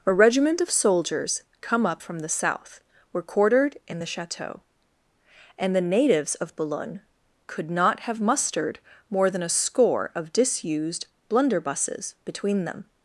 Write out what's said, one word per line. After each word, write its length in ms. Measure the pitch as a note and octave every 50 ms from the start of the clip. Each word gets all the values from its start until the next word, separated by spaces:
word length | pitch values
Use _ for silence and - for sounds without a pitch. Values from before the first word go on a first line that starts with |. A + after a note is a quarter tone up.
| _
A 100 | G3 F#3+
regiment 480 | F3+ G#3+ A#3 A#3 C4+ C#4 D4+ E4 F4
of 100 | F4 E4+
soldiers 720 | - - - G#3+ F#3 F3 D#3 - D#3+ C3+ C#3+ D#3 - - _ _ _ _
come 240 | - - A#3 A#3 A3
up 180 | F3+ E3 -
from 180 | - - F3 E3
the 100 | D3+ D#3+
South 500 | - - F3 E3 - - - - - - _ _ _ _ _ _
were 100 | - F3+
quartered 560 | E3+ - - G3+ G#3 G#3+ A#3+ C4 C#4 D4 - - _
in 120 | - E3
the 80 | E3 E3+
Chateau, 560 | E3+ - F#3 E3+ E3+ - - - - - - _ _ _ _ _ _ _ _ _ _ _ _ _ _ _ - - - _
and 180 | - - F#3+ F#3
the 60 | F#3
natives 540 | F3+ F3 F3+ A3+ D4 C#4 F3 D3+ D3 - -
of 200 | - F3+ E3 _
Boulogne 460 | - D#3 D3+ D3+ C#3+ - - E3 F#3+ _ _ _ _ _ _ _ _ _
could 240 | - - - D#3+ D#3
not 300 | F3 F3 F3+ G#3 - -
have 200 | - - A3+ A3+
mustered 600 | G#3 G#3+ C4+ C#4+ - - - E3 D#3 - - - _ - - - _ _
more 200 | G3+ F#3+ F#3+ F#3+
than 120 | F#3+ F#3
a 60 | F3
score 640 | E3+ - - - - - - B3 G3 C#3 G#2 F#2+ - _
of 200 | F3 D#3+ D#3+ -
disused 760 | A3 B3+ B3+ - - - E3+ D#3 D3+ D#3 E3 E3+ - - _ _ _ _ _
blunderbusses 840 | G#3 B3 C#4+ C#4 G#3+ E3+ D#3 C#3 C#3 - - - - - - - - _ _
between 400 | - - - - G3+ G3+ G3 F3
them. 200 | D#3+ - - G3 _ _ _